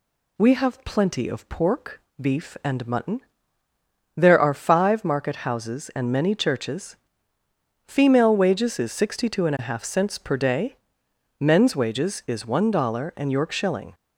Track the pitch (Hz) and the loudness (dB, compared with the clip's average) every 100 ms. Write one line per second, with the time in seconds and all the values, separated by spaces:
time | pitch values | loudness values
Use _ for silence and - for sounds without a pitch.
0 | _ _ _ - 226 254 262 - - - | _ _ _ 2 4 4 0 -4 -6 0
1 | 190 - - - _ - 170 269 - - | 0 -2 -6 -6 _ -2 -2 -2 -8 -20
2 | _ - 135 135 - - 143 127 117 120 | _ -6 -2 -2 -6 -8 -6 -4 -4 -4
3 | - 233 _ _ _ _ _ _ _ _ | -4 -8 _ _ _ _ _ _ _ _
4 | _ - 180 165 147 139 - 170 190 220 | _ 2 6 6 4 0 2 4 4 0
5 | 175 143 147 139 135 117 110 127 - 139 | -2 -2 -4 -6 -6 -6 -6 -10 -8 -6
6 | 123 131 175 214 170 127 - 156 - - | -2 0 0 -2 -2 -2 -6 -10 -12 -20
7 | _ _ _ _ _ _ _ _ _ - | _ _ _ _ _ _ _ _ _ 2
8 | 277 254 226 214 185 190 233 - 117 - | 6 6 6 4 4 2 0 -2 -6 -2
9 | 214 - 156 - 170 135 120 117 - 190 | -4 -2 -4 -2 -2 -2 -4 -8 -4 -2
10 | 202 - - 135 135 127 240 _ _ _ | -2 -6 -6 -2 0 0 -4 _ _ _
11 | _ _ _ _ 147 165 254 143 113 113 | _ _ _ _ 2 4 4 2 -2 -2
12 | 175 - - 113 117 135 220 190 123 113 | -4 -6 -8 -8 -4 -2 0 0 0 -2
13 | 156 - 143 135 160 - 196 120 87 - | -6 -6 -4 -2 -4 -4 -4 -4 -10 -20
14 | _ | _